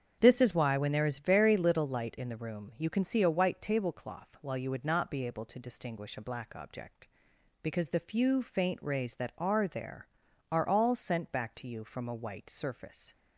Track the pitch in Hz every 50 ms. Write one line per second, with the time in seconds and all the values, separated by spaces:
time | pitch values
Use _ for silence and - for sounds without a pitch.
0 | _ _ _ _ - 247 240 - 262 208 - 170 151 139 135 139 143 147 147 147
1 | 151 151 143 - - 180 185 202 214 220 214 190 170 170 160 160 151 135 131 120
2 | 117 117 - - 127 123 117 113 117 113 107 104 104 101 - - 156 160 - 196
3 | 185 - - 226 196 175 156 170 185 185 - _ - - 214 226 196 175 - -
4 | - - 92 - - _ - - - 139 131 131 131 131 131 127 123 151 160 175
5 | - - 151 135 127 120 - 110 113 - - 131 120 123 - - - 120 113 104
6 | 104 104 - 131 110 127 123 120 113 _ - - 71 - - - - - _ _
7 | - _ _ _ _ _ _ _ _ _ _ _ - 160 - 180 170 - - 165
8 | - - - 226 247 262 269 262 240 - - 190 180 180 180 - - 147 139 135
9 | 127 120 - - 123 120 _ - 170 185 208 220 208 175 - - - - - -
10 | - _ _ _ _ _ _ _ _ _ 160 165 - - 190 214 226 240 247 -
11 | - - 180 170 151 _ - 131 117 113 _ - - 127 120 110 110 - - 127
12 | 120 120 120 113 117 107 98 - _ - - - - 139 120 - - - - -
13 | - - - _ _ _ _